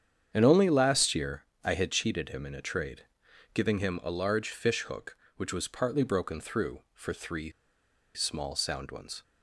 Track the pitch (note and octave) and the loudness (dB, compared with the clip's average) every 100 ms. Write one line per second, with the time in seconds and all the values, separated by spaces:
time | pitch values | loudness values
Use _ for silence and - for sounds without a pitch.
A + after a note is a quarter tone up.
0 | _ _ _ G#2+ A#2+ F3+ G3 C#3 C3 C3+ | _ _ _ 6 8 8 8 6 4 4
1 | - D#2+ C#2 C#2+ _ _ F2+ E2+ F#2 - | 2 0 -4 -8 _ _ -2 0 0 0
2 | A2+ E2 D2 C2+ C#2+ C2+ - - - - | 0 -2 -6 -8 -8 -10 -6 -4 -4 -10
3 | - _ _ - - - A2 G2+ F#2+ F2 | -20 _ _ -20 -6 -2 0 0 0 -2
4 | - F2 F#2+ G#2+ - - A#2 - - G#1+ | -4 -2 0 0 -2 -2 0 0 -6 -10
5 | - - _ - G2 F2+ - - B2+ C#3+ | -12 -20 _ -8 -6 -4 -6 -2 0 2
6 | B2 F#2+ - G2 - A#2+ D2+ A#1+ _ _ | 2 0 0 -8 -4 -2 -2 -6 _ _
7 | - - - E2 D#2+ - _ _ _ _ | -8 -8 -6 -6 -6 -12 _ _ _ _
8 | _ - - D#2 C#2+ - - C#2 C2+ - | _ -6 -4 -4 -4 -4 -4 -4 -6 -12
9 | - - _ _ | -12 -14 _ _